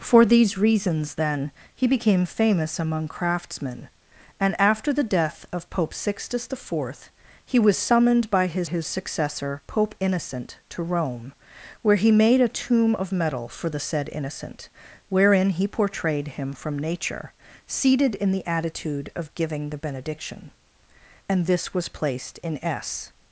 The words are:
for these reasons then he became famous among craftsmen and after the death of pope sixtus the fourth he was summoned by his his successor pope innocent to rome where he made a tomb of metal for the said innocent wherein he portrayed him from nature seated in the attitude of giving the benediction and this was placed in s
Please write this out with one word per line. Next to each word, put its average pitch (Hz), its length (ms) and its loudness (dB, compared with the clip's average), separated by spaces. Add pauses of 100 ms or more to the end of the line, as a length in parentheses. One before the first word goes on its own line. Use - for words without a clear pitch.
for 233 240 8
these 226 320 4
reasons 190 560 2
then 151 380 -2 (240)
he - 100 0
became 220 400 4
famous 185 540 0
among 160 280 -2
craftsmen 156 800 -4 (520)
and 196 200 0
after 214 320 2
the 277 120 0
death 170 500 0
of 180 160 -8
pope 165 240 -2
sixtus - 540 -6
the - 80 -6
fourth 139 560 -6 (340)
he 254 140 2
was 208 180 6
summoned 240 540 4
by 185 160 2
his 175 200 -2
his 165 220 -2
successor 143 840 -6
pope 214 320 0
innocent 175 580 -4 (120)
to - 120 -6
rome 139 520 -4 (480)
where 208 140 6
he 202 140 4
made 220 300 6
a 240 80 6
tomb 226 480 2
of 185 160 -4
metal 151 360 -2
for - 220 -6
the 151 80 -4
said 143 340 -4
innocent - 580 -8 (380)
wherein 190 420 4
he 185 180 0
portrayed 160 580 -2
him 135 260 -6
from 147 240 -6
nature - 560 -6 (360)
seated 262 480 2
in 196 160 0
the 190 140 -2
attitude 160 680 -4
of - 220 -8
giving 151 340 -4
the 147 80 -6
benediction 147 720 -8 (760)
and 185 180 2
this 180 260 0
was 175 160 -4
placed - 520 -6
in 160 240 -6
s - 480 -6 (200)